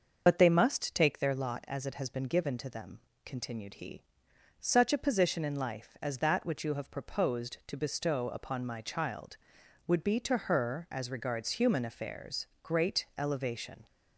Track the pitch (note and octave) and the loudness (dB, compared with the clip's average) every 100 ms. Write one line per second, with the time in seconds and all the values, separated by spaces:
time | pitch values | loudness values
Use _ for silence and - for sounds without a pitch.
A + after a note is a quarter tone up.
0 | _ _ F3+ E3+ F3 E3+ B3 - - - | _ _ 4 8 8 8 4 2 -6 2
1 | D3+ - C#3 C3 C3 A#2+ - C#3 C3+ - | 2 4 -2 0 -2 -6 -6 -4 -4 -6
2 | C3 C3 C3 E3+ D3+ B2 C3 A2+ G#2+ F2+ | -6 -4 0 0 0 -4 -6 -10 -12 -16
3 | _ _ - B2+ - A2+ G2+ - - - | _ _ -10 -8 -6 -6 -8 -12 -14 -14
4 | _ _ _ _ _ _ - B3 A#3+ C#4+ | _ _ _ _ _ _ 2 4 4 2
5 | - G3 F3+ - D3+ C#3+ B2+ A2 - - | 2 4 2 2 -2 -2 -4 -6 -12 -8
6 | D3 C3 D#3 F3+ F3 D3+ D3+ C#3+ C#3 - | -6 0 2 2 -2 -4 -2 -4 -6 -10
7 | - - E3 A#2+ A#2+ - - C#3 D3 - | -6 0 0 0 -6 -12 -10 -4 -4 -2
8 | E3+ C#3 B2 - - B2+ B2 A2+ - - | -2 0 -2 -6 -6 -4 -4 -6 -6 -4
9 | D3+ - - - _ - - _ - E3+ | -4 -4 -12 -18 _ -20 -20 _ 0 2
10 | G3+ A3+ - B3+ - D#3+ A#2+ C#3+ E3+ C3+ | 4 0 2 0 4 2 2 -2 -6 -6
11 | B2 B2+ B2+ A#2 - - B3 D3+ A#2 - | -6 -4 -4 -4 -4 2 4 4 0 -6
12 | - - - - - _ - E3 F3+ - | -10 -8 -10 -10 -10 _ -2 0 2 -2
13 | - - D3 C#3 B2+ A#2 - - - _ | -6 -4 -2 0 -2 -4 -10 -14 -20 _
14 | _ | _